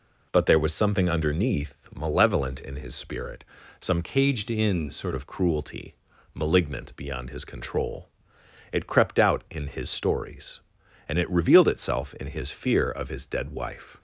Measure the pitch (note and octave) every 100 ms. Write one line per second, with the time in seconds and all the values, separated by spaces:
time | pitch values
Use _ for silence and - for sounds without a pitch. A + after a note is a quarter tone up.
0 | _ _ _ F2+ E2+ D#2+ D#2 - G#2 G2+
1 | F2+ E2 D2+ D#2 B2 D#2+ C#2+ - - -
2 | D#2+ D#2 A2 F2 C2 C2 - C2+ B1 -
3 | - B1 B1 A1+ - - - - - E2+
4 | E2+ C3+ C#3 B2 - A2 A2 F2+ D2+ -
5 | F#2 C2+ - - F2+ D2+ D2 - - _
6 | _ _ _ - D#2 F2+ D2 B1 - -
7 | C#2+ B1+ B1 C#2 - A#1+ - D#2 B1+ -
8 | - _ _ _ - - - E2+ - -
9 | A2 - G2+ C#2+ - D#2 C#2 - - -
10 | F#2+ C#2+ G1+ - - - _ _ _ -
11 | - D#2 E2 F2 E2+ E3+ C#3 - - B1
12 | C2+ - C#2 C2+ B1+ - B2+ G2+ B1+ C#2+
13 | C#2+ C2+ - B1+ C2+ C#2+ A#1 - - -